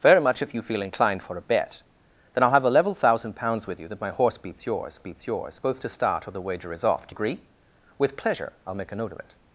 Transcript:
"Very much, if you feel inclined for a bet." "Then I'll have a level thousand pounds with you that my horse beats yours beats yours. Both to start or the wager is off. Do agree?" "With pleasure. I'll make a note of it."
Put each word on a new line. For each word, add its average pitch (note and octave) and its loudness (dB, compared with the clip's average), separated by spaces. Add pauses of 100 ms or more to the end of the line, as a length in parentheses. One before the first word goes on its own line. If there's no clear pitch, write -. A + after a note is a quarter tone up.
"Very F3 10
much, C3 0
if - -6
you A2+ -4
feel A2 -4
inclined G2 2
for F2+ -10
a F2 -8
bet." - -2 (500)
"Then B2+ 2
I'll B2+ 6
have C3+ 4
a B2+ 4
level F3 4
thousand A2+ 2
pounds A#2 -4
with F2+ -8
you E2 -12
that F#2+ -10
my G2+ -4
horse A#2 0
beats - -14
yours F#2 -6
beats - -14
yours. F#2+ -6
Both C3 -4
to B2+ -8
start F#2 -2
or G#2 -12
the F#2+ -8
wager F2+ -6
is E2 -6
off. - 0
Do - -18
agree?" G#2+ -4 (560)
"With C#3 0
pleasure. - -4 (100)
I'll G2 -8
make - -10
a G#2 -6
note G2+ -6
of E2 -14
it." - -18 (200)